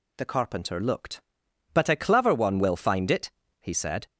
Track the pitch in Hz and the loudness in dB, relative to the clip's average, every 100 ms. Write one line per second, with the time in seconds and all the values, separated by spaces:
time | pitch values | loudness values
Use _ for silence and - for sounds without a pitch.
0 | _ - 131 135 117 92 85 87 113 - | _ -10 -4 -2 -2 -6 -6 -4 -2 -4
1 | - - _ _ _ _ _ - - 151 | -8 -18 _ _ _ _ _ 0 2 -2
2 | - 226 247 139 104 95 95 90 - 95 | 4 4 4 2 2 2 2 2 0 0
3 | 92 95 - _ _ _ - 82 80 82 | 0 -2 -4 _ _ _ -8 -6 -4 -6
4 | - | -8